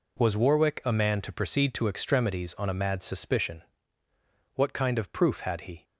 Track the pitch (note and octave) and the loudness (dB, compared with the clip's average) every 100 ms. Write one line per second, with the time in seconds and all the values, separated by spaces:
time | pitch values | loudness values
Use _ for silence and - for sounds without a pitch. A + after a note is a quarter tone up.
0 | _ - A#2 G#2 B2+ D3+ D#3 - B2+ A2 | _ 2 2 4 4 4 2 0 -2 2
1 | G#2+ G#2 - - G2+ C#3+ C#3 - A2 - | 2 0 -4 -4 -2 0 0 0 -2 -2
2 | - C3+ A2+ F#2 F2 - G2+ F#2 G2 G2 | 0 2 2 -2 -4 -4 -4 -2 -2 -2
3 | - F#2+ - A#2+ - E2+ _ _ _ _ | -4 -6 -2 -2 -2 -8 _ _ _ _
4 | _ _ _ _ _ - C#3 - C3 A#2 | _ _ _ _ _ -2 -2 0 0 0
5 | G2+ - E3 - - F2 - E2 _ | -4 0 0 0 -6 -6 -10 -14 _